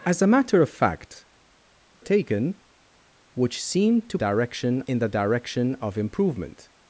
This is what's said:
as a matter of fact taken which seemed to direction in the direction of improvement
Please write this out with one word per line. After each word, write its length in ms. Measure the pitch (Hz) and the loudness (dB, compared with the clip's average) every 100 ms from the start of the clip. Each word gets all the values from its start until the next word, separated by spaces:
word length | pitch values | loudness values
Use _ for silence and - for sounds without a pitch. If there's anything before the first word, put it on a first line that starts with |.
as 140 | - 175 | -2 2
a 60 | |
matter 380 | 196 254 262 190 | 4 4 4 4
of 60 | 147 | 4
fact 580 | - 110 80 - - _ _ _ _ _ _ _ _ | 2 0 0 -14 -20 _ _ _ _ _ _ _ _
taken 640 | - 202 - 104 139 - _ _ _ _ _ _ _ | -2 0 0 -2 -2 -6 _ _ _ _ _ _ _
which 320 | - 123 - | -4 -2 -4
seemed 420 | - 175 214 233 - | -4 0 2 2 0
to 80 | 185 | -4
direction 680 | 104 104 120 - 127 127 - | 0 0 -2 -4 -2 -2 -2
in 120 | 120 | -2
the 100 | 113 | 0
direction 680 | 107 101 120 - 123 123 135 | 0 0 0 -2 -2 -2 -2
of 200 | 110 98 | -6 -4
improvement 720 | 104 - 196 117 80 - - _ | -4 -2 -2 -2 -10 -12 -20 _